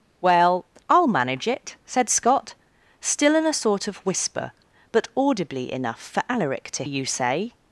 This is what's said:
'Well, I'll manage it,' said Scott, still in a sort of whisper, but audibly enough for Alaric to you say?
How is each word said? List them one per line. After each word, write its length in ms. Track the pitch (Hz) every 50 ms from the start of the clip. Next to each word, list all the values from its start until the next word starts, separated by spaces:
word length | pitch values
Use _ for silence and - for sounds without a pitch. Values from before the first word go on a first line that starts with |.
| _ _ _ _
'Well, 480 | - 185 175 175 175 175 180 180 - _ _ - _ -
I'll 160 | 294 349 359
manage 420 | 277 190 135 123 127 131 131 -
it,' 280 | 220 262 - _ - - _ _
said 240 | - - 254 247 -
Scott, 460 | - - - 233 269 - - - - _ _ _ _ _ _ _ _ _
still 340 | - - - - 294 294 311
in 100 | 320 320
a 80 | 311 302
sort 340 | - - 226 202 196 -
of 160 | 208 196 - _
whisper, 500 | 190 175 - - - _ - 127 123 _ _ _ _ _ _ _ _
but 180 | - 226 - - _
audibly 560 | 254 269 277 277 190 165 - 139 131 127 -
enough 300 | - 127 127 113 113 -
for 220 | - - - - -
Alaric 440 | - 254 240 165 139 131 - _ -
to 120 | - - -
you 220 | 147 139 135 135
say? 500 | - - - 127 123 131 165 208 240 _ _ _ _